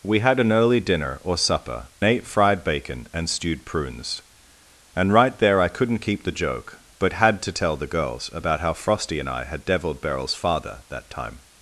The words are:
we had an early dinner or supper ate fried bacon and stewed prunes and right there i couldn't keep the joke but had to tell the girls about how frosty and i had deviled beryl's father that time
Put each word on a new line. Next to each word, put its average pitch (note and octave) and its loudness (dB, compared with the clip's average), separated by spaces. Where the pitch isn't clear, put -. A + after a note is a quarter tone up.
we G#2 4
had B2+ 4
an A2+ 4
early A#2 6
dinner D#2 0
or F2 0
supper A#1+ -2
ate A2+ 2
fried G2+ 2
bacon C#2 -4
and E2 -4
stewed D#2+ -4
prunes B1+ -8
and F#2+ 2
right B2 6
there G2 6
i F2 4
couldn't A#2 -2
keep G#2 -4
the F2+ -2
joke C2+ -6
but F#2+ 0
had A2 4
to F#2+ -8
tell E2 -2
the C#2+ -6
girls C2+ -6
about E2 -2
how E2 -2
frosty F2+ -2
and C2+ -8
i B1+ -6
had C#2+ -10
deviled E2 -2
beryl's C2+ -4
father D#2 -4
that B1+ -12
time A1+ -12